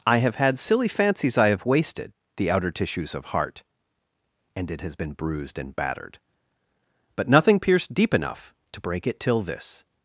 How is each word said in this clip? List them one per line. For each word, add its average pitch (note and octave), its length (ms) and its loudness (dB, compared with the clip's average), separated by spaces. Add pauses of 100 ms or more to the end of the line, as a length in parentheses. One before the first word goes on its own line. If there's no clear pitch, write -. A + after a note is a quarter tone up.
I A#2 120 6
have A#2 180 2
had C3+ 220 2
silly A#3 300 0
fancies G3+ 500 0
I G#2+ 120 6
have G2+ 160 0
wasted - 480 0 (240)
the F#2 120 0
outer F2+ 220 0
tissues F2 420 -6
of C#2+ 120 -8
Heart, - 380 -4 (920)
and F#2 160 -6
it D#2+ 100 -8
has D#2 140 -8
been D2+ 200 -8
bruised D2+ 440 -6
and C2+ 180 -10
battered. C2 440 -6 (960)
But B2 140 -2
nothing F#3+ 300 6
pierced F#3 340 2
deep G#3 200 2
enough - 400 -4 (200)
to G2+ 80 -16
break F2+ 260 -4
it - 120 -4
till A#2 200 0
this. - 460 -10 (180)